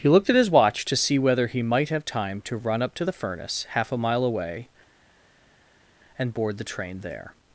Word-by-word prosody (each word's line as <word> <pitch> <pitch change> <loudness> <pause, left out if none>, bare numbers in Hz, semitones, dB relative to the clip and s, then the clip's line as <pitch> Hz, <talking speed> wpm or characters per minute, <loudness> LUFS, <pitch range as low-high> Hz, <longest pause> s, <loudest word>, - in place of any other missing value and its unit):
He 145 - +4
looked 195 - +7
at - - +4
his 250 -5 +6
watch 105 -10 +5
to 135 - 0
see 140 +2 +3
whether 130 -2 +3
he 125 +1 -3
might 125 +6 +1
have 155 -1 -3
time 100 -4 -4
to 120 - -5
run 110 +1 -2
up 125 - -2
to 170 - -4
the 190 - -1
furnace, 95 - -6
half 115 +2 -2
a 130 - -2
mile 120 +2 0
away, 105 -9 -4 1.5
and 125 -3 -3
board 110 -2 -3
the - - -7
train 95 -1 -8
there. - - -12
120 Hz, 215 wpm, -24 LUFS, 110-140 Hz, 1.5 s, looked